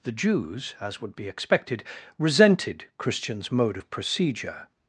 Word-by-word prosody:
The 125 - -5
Jews, 140 - -2
as 100 0 -7
would 105 -3 -11
be 105 - -10
expected, 95 - -1 0.3
resented 185 +5 +5
Christians' 105 -4 -4
mode 120 -6 +1
of 95 - -13
procedure. - - -3
120 Hz, 135 wpm, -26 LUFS, 105-160 Hz, 0.3 s, resented